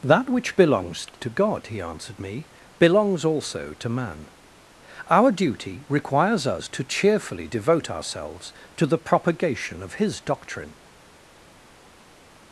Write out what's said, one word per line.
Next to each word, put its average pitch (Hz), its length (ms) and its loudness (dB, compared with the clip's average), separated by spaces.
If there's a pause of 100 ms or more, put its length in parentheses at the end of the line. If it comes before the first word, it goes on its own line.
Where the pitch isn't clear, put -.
"That 185 300 4
which 247 260 -2
belongs 117 500 2 (140)
to 123 100 -6
God," 185 360 0
he 107 160 -10
answered 85 400 -12
me, 101 300 -10 (280)
"belongs 175 480 4
also 82 480 -2
to - 160 -8
man. 95 400 -6 (800)
Our 220 220 8
duty 131 560 -2
requires 147 580 0
us 90 220 -2
to - 160 -8
cheerfully 123 640 0
devote 120 440 0
ourselves 80 640 -10 (240)
to 165 100 2
the 156 120 2
propagation 160 840 -2
of 95 120 -12
His 202 260 -2
doctrine. - 560 -8 (1800)